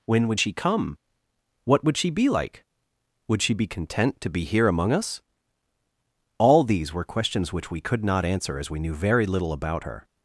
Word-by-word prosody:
When 115 Hz, +1 st, +3 dB
would 110 Hz, -3 st, +1 dB
she -, -, +2 dB
come? -, -, -1 dB, 0.7 s
What 140 Hz, +3 st, +4 dB
would 155 Hz, 0 st, +2 dB
she 180 Hz, -, +1 dB
be 235 Hz, -, +2 dB
like? -, -, -3 dB, 0.6 s
Would 110 Hz, -3 st, 0 dB
she 120 Hz, -, +3 dB
be 110 Hz, 0 st, -2 dB
content 85 Hz, -4 st, -2 dB
to -, -, -4 dB
be 85 Hz, -2 st, -4 dB
here 110 Hz, +4 st, +3 dB
among 95 Hz, +4 st, +1 dB
us? 200 Hz, +9 st, -2 dB, 1.2 s
All 155 Hz, +4 st, +8 dB
these 85 Hz, -, -1 dB
were 90 Hz, 0 st, -4 dB
questions 110 Hz, -3 st, -2 dB
which 85 Hz, -1 st, -7 dB
we 85 Hz, -2 st, -6 dB
could 110 Hz, +5 st, -2 dB
not 95 Hz, -2 st, +1 dB
answer 90 Hz, -6 st, -3 dB
as 70 Hz, -, -7 dB
we 75 Hz, -, -7 dB
knew 80 Hz, 0 st, -4 dB
very 105 Hz, +8 st, +2 dB
little 95 Hz, -4 st, -2 dB
about 75 Hz, -, -5 dB
her. -, -, -12 dB
100 Hz, 200 wpm, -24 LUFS, 85-115 Hz, 1.2 s, All